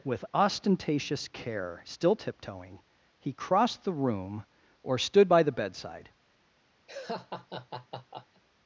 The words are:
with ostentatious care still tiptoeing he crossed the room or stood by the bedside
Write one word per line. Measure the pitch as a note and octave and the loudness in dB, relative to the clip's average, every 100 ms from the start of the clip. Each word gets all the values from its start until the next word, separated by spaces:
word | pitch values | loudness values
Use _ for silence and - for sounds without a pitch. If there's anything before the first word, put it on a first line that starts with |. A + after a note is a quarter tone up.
with | C3+ A#2+ - | -4 -6 -2
ostentatious | D#3+ G3 - G#3 F#3 - D3 - C#3+ - | 2 2 2 2 2 2 -2 -2 -6 -6
care | - A#2+ G#2+ F2+ E2+ | -10 -8 -6 -8 -10
still | - - E3 | -16 0 2
tiptoeing | A3 - - - F#2+ F#2 F#2 _ _ _ _ | 2 -4 -10 -14 -14 -16 -20 _ _ _ _
he | C#3+ | -10
crossed | - - F#3 A#3+ - | -8 0 2 2 0
the | - | -6
room | D#3 C3+ G2+ F#2 G#2+ - _ _ _ | 0 0 0 -6 -10 -12 _ _ _
or | C#3 B2 | -4 -2
stood | - G3+ F#3+ | 4 6 8
by | F3 | 6
the | D3 | 6
bedside | A#2+ G2+ F2+ F2+ D#2+ - _ _ _ _ _ _ _ _ - - A3+ - - - C3 - B2+ - B2+ _ - - _ _ _ | 0 -6 -6 -14 -14 -18 _ _ _ _ _ _ _ _ -14 -10 -10 -10 -16 -12 -14 -12 -14 -12 -16 _ -18 -18 _ _ _